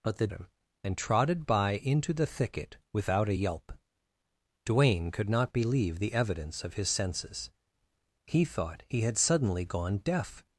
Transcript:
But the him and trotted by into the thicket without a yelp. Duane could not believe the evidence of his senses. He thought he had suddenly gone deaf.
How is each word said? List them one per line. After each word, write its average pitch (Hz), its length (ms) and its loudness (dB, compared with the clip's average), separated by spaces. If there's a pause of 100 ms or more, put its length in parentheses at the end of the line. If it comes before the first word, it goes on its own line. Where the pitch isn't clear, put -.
But 107 140 -2
the 113 140 0
him 90 180 -10 (340)
and 98 140 -2
trotted 147 480 2
by 101 340 2
into 139 340 0
the 151 140 0
thicket - 500 -6 (160)
without 104 360 2
a 98 60 2
yelp. 92 400 -2 (920)
Duane 113 460 4
could 104 180 -2
not 117 240 2
believe 113 460 0
the 104 140 -2
evidence 90 500 -2
of - 120 -8
his 98 140 -2
senses. - 640 -4 (720)
He 165 200 4
thought 80 440 -4
he 120 120 0
had 113 160 0
suddenly 101 480 2
gone 90 340 -2
deaf. 165 460 -4 (140)